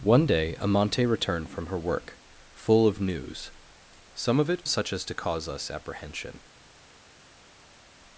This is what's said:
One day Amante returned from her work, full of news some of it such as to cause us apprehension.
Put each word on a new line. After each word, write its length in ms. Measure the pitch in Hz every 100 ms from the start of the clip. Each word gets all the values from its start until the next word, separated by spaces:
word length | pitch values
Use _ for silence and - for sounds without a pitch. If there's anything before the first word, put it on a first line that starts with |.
One 220 | 101 123
day 300 | 156 82 80 -
Amante 460 | 104 101 107 -
returned 460 | 123 110 - 85 78
from 160 | - 85
her 100 | 92
work, 400 | 82 76 - - - - -
full 320 | - - 110 110
of 120 | 95
news 520 | 95 82 65 - - - - - - - -
some 240 | - - 127
of 100 | 151
it 160 | 175
such 280 | - - 104
as 120 | 92
to 100 | -
cause 340 | - 92 82 78
us 200 | 71 -
apprehension. 720 | 73 - 78 76 - - - - - - - - - - - - - - - - - - - -